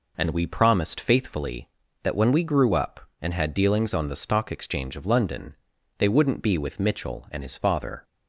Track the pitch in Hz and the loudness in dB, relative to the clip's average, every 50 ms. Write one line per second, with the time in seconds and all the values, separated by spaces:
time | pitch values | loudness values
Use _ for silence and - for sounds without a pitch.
0 | _ _ _ - 82 82 73 85 87 85 - - 113 113 113 92 80 - - - | _ _ _ -2 -2 0 0 0 -2 -2 0 2 4 4 4 4 2 0 -2 -2
1 | - - 117 131 131 - - 80 71 64 62 58 60 _ _ _ _ _ _ _ | 2 2 2 2 2 -4 -6 -6 -6 -4 -6 -8 -12 _ _ _ _ _ _ _
2 | - 95 - 98 107 117 131 165 170 156 147 139 131 113 90 76 - - _ - | -4 -2 0 2 2 4 4 2 0 2 4 4 4 4 4 0 0 -2 _ -20
3 | - _ _ _ - 85 85 92 80 78 73 95 98 98 104 107 110 110 - 82 | -20 _ _ _ -6 -4 -2 -2 -2 -2 0 2 2 2 2 2 0 0 0 -2
4 | 76 71 69 - - - 107 110 110 - 82 - - - - 73 65 67 - - | -2 -2 -4 -6 -2 0 0 -2 0 -4 -8 -8 -6 -6 -4 -6 -6 -6 -8 -8
5 | 73 95 117 127 110 82 - 50 50 - - _ _ _ _ _ _ _ _ _ | 0 2 2 2 2 0 -4 -8 -10 -14 -18 _ _ _ _ _ _ _ _ _
6 | 107 101 104 139 156 135 117 - - 110 95 78 71 69 - - 95 107 104 - | 0 4 4 4 2 2 0 0 0 0 2 2 0 -4 -4 0 0 0 0 -2
7 | - 67 58 57 - - - 71 69 71 - - - 101 87 73 - - - - | -6 -6 -8 -8 -10 -10 -8 -8 -6 -6 -6 0 0 0 0 0 -2 -6 -10 -12
8 | _ _ _ _ _ | _ _ _ _ _